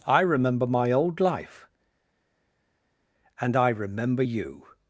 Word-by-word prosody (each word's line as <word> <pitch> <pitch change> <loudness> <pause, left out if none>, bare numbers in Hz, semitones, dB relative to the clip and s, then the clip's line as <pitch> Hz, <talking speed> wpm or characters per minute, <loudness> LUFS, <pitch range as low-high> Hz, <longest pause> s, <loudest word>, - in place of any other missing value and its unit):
I - - +6
remember 130 -8 +1
my 125 0 +1
old 160 +7 +1
life, 185 -2 -2 1.7
and 120 +1 -2
I 125 -1 +4
remember 115 +4 -2
you. 110 - -5
125 Hz, 110 wpm, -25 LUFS, 120-135 Hz, 1.7 s, I